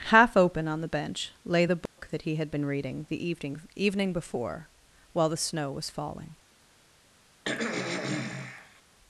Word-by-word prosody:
Half 230 +1 +10
open 175 -4 +6
on 155 +1 -2
the 165 - -4
bench 150 -1 -3
lay 175 -1 +5
the 180 +1 +4
book 170 - -11
that 155 -2 -5
he 160 -2 -2
had 155 -2 -2
been 145 -1 -2
reading 140 +1 -4
the 160 +2 -3
evening 150 -3 -5
evening 195 -1 +2
before, 175 -3 -5 0.4
while 160 -2 +4
the 165 - -2
snow 150 -4 0
was 155 +2 -5
falling. 155 +2 -9
160 Hz, 145 wpm, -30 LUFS, 150-175 Hz, 0.4 s, Half